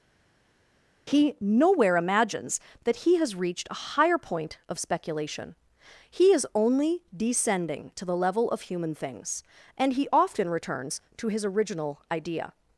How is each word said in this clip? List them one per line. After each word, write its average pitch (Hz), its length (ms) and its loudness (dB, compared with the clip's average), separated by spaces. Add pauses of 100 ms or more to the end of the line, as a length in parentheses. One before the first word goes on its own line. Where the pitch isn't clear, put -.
(1080)
He 294 320 4
nowhere 220 560 4
imagines 175 640 0 (240)
that 233 200 -2
he 349 120 6
has 294 180 0
reached 180 360 -4
a - 100 -10
higher 330 380 2
point 160 400 -6 (100)
of 175 100 -6
speculation. 156 760 -6 (560)
He 381 240 6
is 254 200 2
only 269 460 2 (160)
descending 180 800 -2
to - 100 -12
the 175 120 -2
level 185 340 0
of - 100 -2
human 170 340 -4
things, 131 480 -10 (360)
and 269 160 0
he 262 180 0
often 269 380 2
returns 156 500 -6 (160)
to 233 120 -6
his 208 180 -2
original 185 560 -2 (100)
idea. 165 400 -6 (240)